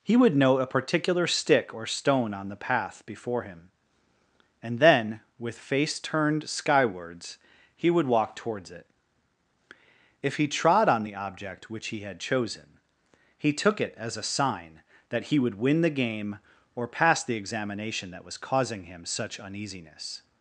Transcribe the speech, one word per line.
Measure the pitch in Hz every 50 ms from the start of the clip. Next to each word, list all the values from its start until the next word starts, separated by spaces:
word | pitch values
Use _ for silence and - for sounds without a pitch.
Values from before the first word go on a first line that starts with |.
| _
He | - 214
would | 247 254 226 147
note | 139 135 131 131 131
a | 127
particular | - - 135 127 - - 165 - 190 175 175 175
stick | 151 - - - - 151 120 - - -
or | 110 113
stone | - - - - 143 139 131 120 107 101
on | 98 98
the | 98 101
path | - - - 127 117 101 85 - - -
before | - 104 - - 123 123 120
him; | 98 98 90 82 82 92 _ _ _ _ _ _ _ _ _ _ _ _ _ _ _ _ _ _
and | - 117 120 117
then, | 143 165 151 123 110 107 113 107 _ _ _
with | _ 120 117 107
face | - - - 139 135 151 156 - -
turned | - - - 156 151 151 151 151 147
skywards, | - - - - 160 147 139 131 113 90 90 85 85 85 87 - - - _ _ _ _ _ _ _ _
he | _ - 170
would | 170 175 151
walk | 127 120 110 107 - -
towards | - - 117 110 101 87 82
it. | 87 85 - _ _ _ _ _ _ _ _ _ _ _ _ _ _ _ _ _ - _ _ _ _ _ _ _ _ _
If | - 139 -
he | - 151
trod | 143 - - - 165 180 214 226
on | 175 127 113
the | 107 104 101
object | 98 101 95 90 85 98 95 92 - - -
which | 113 107 - -
he | 113 107
had | 101 101 92 82
chosen, | - - 135 131 120 98 - 78 71 73 _ _ _ _ _ _ _ _ _ _ _ _ _
he | _ - 151 147
took | - - 208 208 202
it | 123 98 -
as | - 110 117 -
a | 107 101
sign | - - - 139 131 110 87 82 82 80 78 _ _ _ - _ _
that | 113 117 110
he | - 151 147
would | 123 120 101 95
win | 117 135 151 165
the | 170 165
game | 147 135 127 117 110 107 104 104 101 101 _ _ _ _ _ _ _
or | 123 120
pass | 120 - - 160 165 156 - -
the | - 117
examination | 110 98 95 113 110 104 101 101 101 107 110 107 - 104 92
that | 90 87 87
was | 90 -
causing | - - - 131 131 131 110 113 101 90
him | 85 90 85 87
such | - - - 113 101 - -
uneasiness. | 104 95 98 101 104 101 95 90 82 78 73 - - - - - _ _ _ _